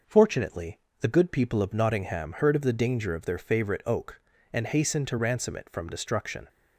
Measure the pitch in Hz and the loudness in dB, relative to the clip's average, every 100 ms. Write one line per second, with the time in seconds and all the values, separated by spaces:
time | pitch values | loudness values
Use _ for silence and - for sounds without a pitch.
0 | _ 214 214 135 95 87 82 - _ _ | _ 6 6 4 -2 -6 -10 -12 _ _
1 | 113 160 180 - 123 110 98 107 110 110 | 2 2 2 0 0 0 0 2 0 0
2 | 95 85 78 - 147 147 135 117 120 123 | -4 -6 -8 0 2 2 0 0 0 0
3 | 107 82 - 87 - 110 101 95 - 107 | -2 -4 -4 -6 0 0 0 -2 -2 -4
4 | - - _ _ _ 117 110 147 151 156 | -4 -20 _ _ _ -6 0 0 0 -2
5 | 135 120 117 123 - 90 - - 82 82 | -2 -2 -2 -2 -4 -8 -10 -10 -8 -10
6 | - 107 - - - _ _ | -4 -4 -4 -12 -14 _ _